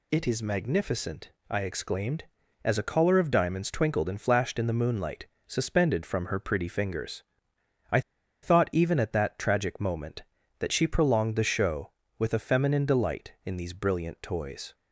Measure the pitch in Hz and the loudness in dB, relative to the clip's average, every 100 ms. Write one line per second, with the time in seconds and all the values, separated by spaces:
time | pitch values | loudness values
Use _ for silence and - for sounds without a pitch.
0 | _ 156 - 113 110 101 107 180 - 120 | _ -2 0 -2 -2 -2 0 -2 -2 -4
1 | 98 78 - _ _ 104 98 - - 95 | -4 -10 -16 _ _ -4 -2 -6 -4 -2
2 | 104 156 - _ _ _ - 107 - 160 | -2 -4 -8 _ _ _ 0 0 0 2
3 | 170 185 160 120 90 95 - - 156 151 | 4 4 4 2 2 -2 -6 0 0 2
4 | 80 101 - 123 127 - 117 117 120 113 | -2 -2 2 2 2 -2 0 2 0 0
5 | 80 - - _ _ - - 175 175 87 | -4 -8 -16 _ _ -4 0 2 2 2
6 | - 92 87 98 - 101 87 - 101 82 | -2 -4 -2 -4 -2 -2 -2 -2 -2 -4
7 | 60 - _ _ _ _ _ _ _ 127 | -8 -12 _ _ _ _ _ _ _ -2
8 | - _ _ _ - 175 - 160 170 160 | -2 _ _ _ 4 4 6 2 2 2
9 | 107 110 104 - - 104 98 - 101 82 | 2 2 0 0 0 0 0 -2 -4 -2
10 | 73 - - _ _ _ - - 160 - | -8 -14 -20 _ _ _ -4 0 0 2
11 | 147 113 110 110 107 - 95 76 - _ | 4 4 2 0 0 0 0 0 -8 _
12 | _ _ 113 113 - 131 139 143 139 131 | _ _ -2 -2 0 2 2 2 2 2
13 | 92 71 - _ - 90 87 90 98 90 | 2 -4 -10 _ -8 -6 -6 -2 0 0
14 | 82 - - 87 69 - - _ _ | -4 -10 -6 -6 -6 -10 -14 _ _